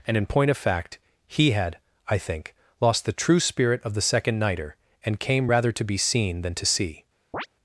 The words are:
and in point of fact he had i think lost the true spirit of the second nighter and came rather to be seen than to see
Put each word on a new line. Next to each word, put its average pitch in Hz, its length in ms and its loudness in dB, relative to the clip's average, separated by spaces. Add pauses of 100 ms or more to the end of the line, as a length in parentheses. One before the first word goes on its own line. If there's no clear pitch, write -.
and 110 100 0
in 101 80 0
point 143 260 2
of 135 60 0
fact - 420 -4 (280)
he 151 240 2
had 92 260 -2 (320)
i 104 80 2
think - 380 -8 (260)
lost 117 240 4
the 107 80 -2
true - 260 4
spirit 120 460 0
of 107 80 -6
the 104 80 -2
second 113 360 0
nighter 90 380 -2 (300)
and 107 140 -2
came 131 320 0
rather 120 220 2
to - 120 -4
be 104 140 -2
seen 92 440 0
than 87 140 -4
to - 100 -8
see - 380 -4 (600)